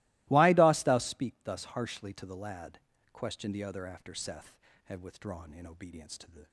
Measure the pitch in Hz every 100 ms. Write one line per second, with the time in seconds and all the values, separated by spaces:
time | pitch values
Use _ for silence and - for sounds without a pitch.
0 | _ _ _ 143 175 175 160 151 - 123
1 | - - 120 _ - 92 - 127 117 -
2 | 101 - 92 92 104 90 82 - _ _
3 | _ - 113 - 110 101 101 95 90 87
4 | - - - 82 - _ _ _ _ 95
5 | 90 - 107 85 80 78 87 85 92 85
6 | 78 - 82 80 73